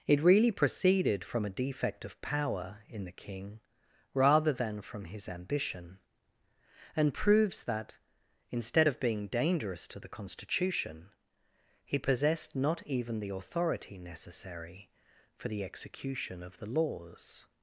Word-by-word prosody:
It 145 0 +6
really 200 +8 +8
proceeded 185 - +4
from 115 -3 -2
a - - -2
defect 130 +7 -3
of - - -10
power 110 -8 -3
in 105 -4 -7
the 90 - -10
king, 100 +3 -10 0.5
rather 150 +4 +6
than 110 -6 -3
from 100 0 -9
his 105 +4 -7
ambition; 90 -1 -4 1.0
and 150 -3 +3
proves 210 -1 +4
that, 110 -2 -4 0.5
instead 120 +7 +4
of 150 - +2
being 110 -5 0
dangerous 120 - 0
to - - -11
the - - -13
constitution, 100 - -3 0.7
he 140 - 0
possessed 145 +4 +2
not 150 +5 +1
even 120 -5 -2
the 100 - -5
authority 100 - -3
necessary 85 +1 -6 0.5
for - - -6
the 105 -1 -3
execution 95 0 -6
of 90 0 -12
the - - -9
laws. 115 - -3
110 Hz, 135 wpm, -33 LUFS, 95-150 Hz, 1.0 s, really